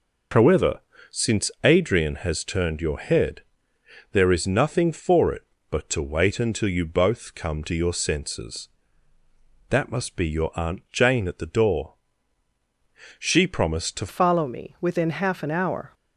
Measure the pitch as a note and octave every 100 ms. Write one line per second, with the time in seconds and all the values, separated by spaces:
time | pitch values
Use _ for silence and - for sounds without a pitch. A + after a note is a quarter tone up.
0 | _ _ _ A#2 B2 F3+ E2 - _ -
1 | - - - G#2 - - B2+ G3 E3 F#2
2 | D2+ D2 F2 D#2 - G2 F2 D#2 D#2+ C#2+
3 | - D#3+ E2+ - _ _ _ _ _ -
4 | _ G2+ F#2 F2 G2 G2 D3+ - E3+ D#3
5 | - F3 F#2 - _ _ _ D2+ - -
6 | C#2+ D2+ G2 - A#2 G#2 G#2+ F2+ E2 F2+
7 | F#2 A2+ - - E2 D#2 D#2 E2+ E2+ -
8 | - D2 C#2+ - A1+ - - _ _ _
9 | _ _ _ _ _ _ _ C3+ - B2+
10 | - - E2 D#2 D#2+ - E2 F2+ _ -
11 | B2 B2+ F2+ - D#2+ A2+ A2 D#2 C#2+ _
12 | _ _ _ _ _ _ _ _ _ _
13 | - - - E3+ F#3 - F2 D#2+ - -
14 | G2+ - F3+ F3 C#3+ A#2 - _ F3 F3
15 | E3 D3 F#3+ - D3 E3 F#3 A#2 - _
16 | _